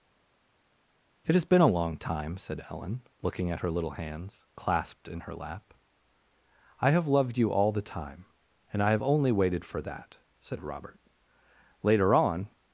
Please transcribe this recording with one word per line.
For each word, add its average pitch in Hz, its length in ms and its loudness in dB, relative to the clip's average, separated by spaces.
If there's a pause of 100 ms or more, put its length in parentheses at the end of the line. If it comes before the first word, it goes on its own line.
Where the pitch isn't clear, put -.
(1300)
"It 160 80 2
has 180 120 2
been 180 160 6
a 110 140 6
long 82 220 0
time," 80 400 -4
said - 320 -8
Ellen, 85 320 -6 (180)
looking 90 300 -2
at 82 120 -4
her 90 80 -2
little 82 280 -4
hands, 80 460 -10 (100)
clasped - 540 -4
in 85 140 -8
her 85 120 -10
lap. 78 400 -12 (1040)
"I 131 140 2
have 165 160 0
loved 135 280 2
you 113 160 2
all 101 200 2
the 104 100 -2
time, 76 440 -12 (460)
and 101 80 -2
I 104 120 4
have 107 100 2
only 139 320 2
waited 92 320 2
for - 160 -6
that," - 380 -12 (200)
said - 240 -12
Robert. 71 380 -12 (800)
Later 104 340 4
on 104 360 0 (240)